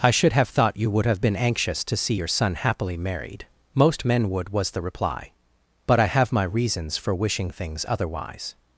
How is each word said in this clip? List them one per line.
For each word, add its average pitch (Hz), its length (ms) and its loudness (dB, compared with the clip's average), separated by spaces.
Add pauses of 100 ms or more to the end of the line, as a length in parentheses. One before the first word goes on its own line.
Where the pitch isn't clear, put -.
"I 127 60 6
should 139 240 4
have 127 160 4
thought - 280 2
you 107 120 0
would 104 160 2
have 104 160 2
been 104 140 2
anxious 110 480 -2
to - 120 -2
see - 200 0
your 87 160 -2
son 98 260 0
happily 95 400 -2
married." 87 520 -6 (280)
"Most 147 300 4
men 120 240 2
would," 92 220 -2
was 98 200 -2
the 92 100 -4
reply; 87 520 -6 (540)
"but 120 120 6
I 110 60 6
have 127 260 2
my 104 140 2
reasons 92 520 -2
for - 160 -2
wishing 95 380 -2
things 78 380 -8
otherwise." - 680 -6 (240)